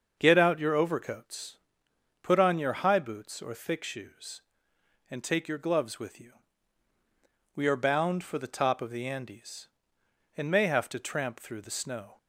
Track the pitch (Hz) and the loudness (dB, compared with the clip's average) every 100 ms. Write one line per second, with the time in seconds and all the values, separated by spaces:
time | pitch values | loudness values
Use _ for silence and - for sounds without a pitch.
0 | _ _ 147 170 175 160 151 151 170 156 | _ _ 6 8 6 4 2 2 2 -2
1 | - 104 _ - - - _ _ _ _ | -6 -12 _ -16 -16 -18 _ _ _ _
2 | _ _ - 180 185 170 143 117 185 202 | _ _ 2 6 6 4 -2 0 2 2
3 | 127 104 - - - 117 - 160 - 113 | 0 -12 -12 -14 -12 -10 -6 -6 -6 -12
4 | 95 _ - - _ _ _ _ _ _ | -14 _ -16 -16 _ _ _ _ _ _
5 | _ 131 - 165 165 151 160 170 117 - | _ -12 -2 -2 -2 -6 0 0 0 -10
6 | 110 - 120 _ _ _ _ _ _ _ | -12 -14 -20 _ _ _ _ _ _ _
7 | _ _ _ _ _ - 143 139 135 147 | _ _ _ _ _ -2 0 2 2 2
8 | 170 180 - 151 127 - 131 127 117 117 | 2 -2 -6 -8 -8 0 0 2 -4 -8
9 | 127 135 117 104 - - - _ _ _ | -8 -8 -10 -16 -16 -18 -18 _ _ _
10 | _ _ _ - 147 190 202 139 - 123 | _ _ _ -8 0 2 4 2 0 -8
11 | - 151 131 113 - 110 107 - 135 120 | -6 -4 -4 -6 -12 -12 -8 -10 -8 -8
12 | 101 - | -10 -20